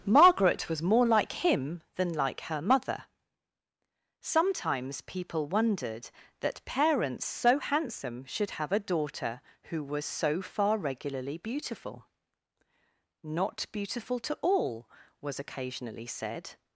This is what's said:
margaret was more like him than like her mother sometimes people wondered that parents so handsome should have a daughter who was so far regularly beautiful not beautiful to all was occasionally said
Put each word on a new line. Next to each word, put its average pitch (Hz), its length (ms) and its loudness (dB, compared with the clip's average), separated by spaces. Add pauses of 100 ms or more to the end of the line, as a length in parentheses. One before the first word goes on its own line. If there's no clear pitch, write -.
margaret 262 600 8
was 151 140 -2
more 214 240 4
like 226 260 4
him 165 520 0 (100)
than 180 180 0
like 147 300 0
her 156 180 -4
mother 220 440 0 (1160)
sometimes 151 800 0
people 170 440 -4
wondered 156 640 -2 (300)
that - 260 -4
parents 247 580 0
so 254 360 2
handsome 135 680 -4
should - 260 -4
have 151 200 -4
a 208 80 2
daughter 147 640 -4 (220)
who 160 200 -4
was 147 220 -4
so 156 360 0
far 208 380 0
regularly 139 580 -4
beautiful 214 680 -8 (1160)
not 160 480 -4
beautiful 214 480 -6
to - 220 -6
all 151 480 0 (320)
was 143 180 -6
occasionally 123 680 -8
said 120 480 -8 (200)